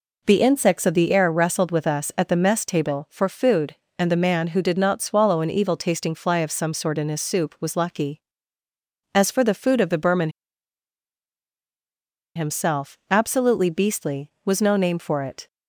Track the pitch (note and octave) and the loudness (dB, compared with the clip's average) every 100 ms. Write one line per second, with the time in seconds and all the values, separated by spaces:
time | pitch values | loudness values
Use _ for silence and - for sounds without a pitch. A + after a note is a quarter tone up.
0 | _ _ - G3+ B3 - G3+ F3+ F#3 E3+ | _ _ 2 4 4 4 2 2 0 2
1 | E3+ G3 F3+ D#3+ E3+ - F3 E3 D#3+ D3 | 2 2 2 2 0 0 0 0 0 -2
2 | - - F3+ F3 F#3 A3 - E3+ D3+ C#3+ | -4 -4 0 2 2 0 -2 -2 -2 -4
3 | D3+ - F#3+ - B3+ F#3+ D3 - _ - | -8 -4 -4 2 2 2 -2 -10 _ -4
4 | F3 F3 F3+ F3 E3 F3+ F3+ F3 G3 - | 0 2 2 0 -2 -2 0 0 0 -2
5 | - G#3+ G#3+ E3 D#3+ G3+ F#3+ E3+ - E3 | -2 0 2 2 0 -2 -2 -2 -4 -4
6 | E3 D#3+ F3+ E3+ D#3+ - D#3+ D#3+ E3 D3+ | -4 -4 -2 -2 -2 -4 -4 -4 -4 -4
7 | D3+ D3+ - G3 D3+ _ D#3+ F3 E3+ - | -4 -4 -4 -2 -4 _ -6 -4 -4 -4
8 | C#3+ D3+ _ _ _ _ _ _ _ _ | -6 -6 _ _ _ _ _ _ _ _
9 | _ G3 G3 - A#3 F#3+ C4 C4 F3 E3+ | _ 0 2 2 0 0 0 2 0 0
10 | F3+ F3+ D#3+ - _ _ _ _ _ _ | 2 2 0 -6 _ _ _ _ _ _
11 | _ _ _ _ _ _ _ _ _ _ | _ _ _ _ _ _ _ _ _ _
12 | _ _ _ E3 D3+ - F3 C#3+ C#3 - | _ _ _ -8 -6 -2 -2 -2 -6 -18
13 | _ G3 A3+ C4+ B3 G#3 F#3 E3 G#3 - | _ 0 0 0 2 2 0 0 -2 -2
14 | D#3 C#3 D3 _ - F#3+ G3+ G3+ F3+ E3+ | -6 -6 -10 _ -4 0 2 2 0 -2
15 | - D3 C3+ - - _ | -4 -4 -4 -10 -20 _